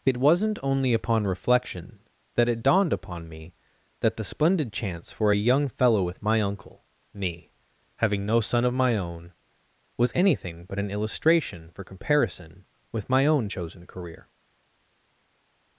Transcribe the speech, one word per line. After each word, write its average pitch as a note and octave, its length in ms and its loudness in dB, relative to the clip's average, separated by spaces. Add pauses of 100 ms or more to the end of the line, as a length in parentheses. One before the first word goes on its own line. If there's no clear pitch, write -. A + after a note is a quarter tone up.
It B2 120 2
wasn't F3 460 2
only C3+ 300 2
upon A2 340 2
reflection F#2+ 720 -2 (360)
that A#2+ 140 2
it A#2 140 -2
dawned E3 300 4
upon E2+ 360 -6
me D#2+ 240 -12 (460)
that A2+ 180 0
the A2 60 -6
splendid D#3 500 0
chance F2 380 -6
for G#2 200 2
a G#2 60 6
young B2+ 320 2
fellow A#2 360 2
with F2 180 -4
my A2 180 2
uncle, - 460 -4 (280)
"me, F#2+ 380 -6 (440)
having G2+ 300 0
no A#2 140 2
son A#2+ 240 0
of B2 100 0
my B2+ 220 0
own," E2+ 380 -6 (640)
was B2 180 2
anything G#2 480 0
but G2+ 160 -4
an G2+ 100 -2
illustration G#2 840 0
for F#2+ 100 -10
comparison G2+ 800 -2 (260)
with G#2+ 180 -6
my C3 160 4
own C#3 240 2
chosen F2 400 -8
career. F2 380 -10 (1500)